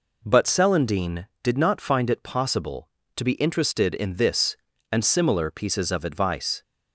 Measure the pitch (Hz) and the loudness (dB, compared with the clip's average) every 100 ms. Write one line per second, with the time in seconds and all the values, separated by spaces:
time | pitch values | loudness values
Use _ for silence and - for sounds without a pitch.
0 | _ _ 107 - - - 196 185 120 101 | _ _ 4 4 4 2 4 4 2 0
1 | 87 87 90 _ 123 123 170 208 - 135 | -2 -6 -10 _ -2 2 0 0 0 0
2 | 120 120 - 127 131 104 78 65 - _ | 2 -2 -2 -4 -2 -4 -4 -10 -12 _
3 | _ - 123 - 151 165 151 - 95 - | _ -4 -2 0 0 0 -2 0 0 0
4 | 98 90 113 - - - _ _ _ 113 | -6 0 0 2 -4 -6 _ _ _ -2
5 | 104 - 170 95 78 - 101 - 87 87 | 0 2 2 2 -2 -4 -6 -4 -2 -2
6 | 82 78 95 78 - - _ _ _ | -4 -2 -2 -2 -6 -8 _ _ _